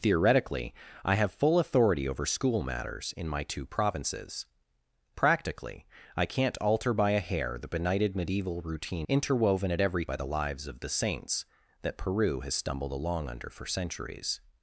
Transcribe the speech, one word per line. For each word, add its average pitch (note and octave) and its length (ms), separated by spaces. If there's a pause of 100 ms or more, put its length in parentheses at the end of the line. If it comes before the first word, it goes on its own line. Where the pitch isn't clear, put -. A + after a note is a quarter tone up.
Theoretically F#2 720 (320)
I G2 100
have G#2 160
full D#3+ 280
authority G2 500
over C2+ 160
school A2+ 380
matters A#1+ 520
in E2+ 140
my D2 140
two C#2 240
provinces; D2+ 800 (680)
practically D#2+ 680 (320)
I F2+ 80
can't C3 320
alter A2 340
by G#2 200
a G#2 80
hair B1+ 400
the C#2+ 80
benighted F#2+ 480
medieval F#2 480
routine E2 440
interwoven A2 640
at F2 100
every F2+ 240
by C2+ 100
the C2+ 120
lives C#2+ 420
of C2+ 120
the C#2+ 80
saints, - 580 (360)
that - 160
Peru F#2+ 440
has C#2 120
stumbled C#2 380
along D#2 360
under A#1+ 220
for - 160
centuries. - 720 (220)